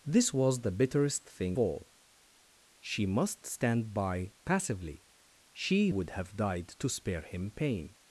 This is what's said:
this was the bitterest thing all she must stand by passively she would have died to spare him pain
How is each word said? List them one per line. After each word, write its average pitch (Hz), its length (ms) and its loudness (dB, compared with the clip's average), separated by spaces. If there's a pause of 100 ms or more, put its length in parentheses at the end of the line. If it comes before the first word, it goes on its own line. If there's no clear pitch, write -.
this 214 280 2
was 131 280 2
the 113 100 0
bitterest 135 540 2
thing 92 320 -2
all 95 300 0 (920)
she - 260 -2
must 117 400 0
stand 117 480 0
by 92 380 -2 (120)
passively 95 580 -2 (500)
she 202 360 2
would 98 220 0
have 95 260 -8
died 92 320 0
to - 200 -6
spare 87 340 -4
him 92 280 -6
pain 107 440 -4 (160)